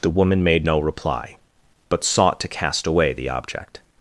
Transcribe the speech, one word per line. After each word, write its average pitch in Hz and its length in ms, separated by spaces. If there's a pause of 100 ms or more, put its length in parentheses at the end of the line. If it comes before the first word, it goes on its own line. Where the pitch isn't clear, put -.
The 90 80
woman 92 340
made 82 240
no 78 160
reply, 76 580 (520)
but 87 140
sought - 380
to - 60
cast - 400
away 80 260
the 64 160
object. - 500 (220)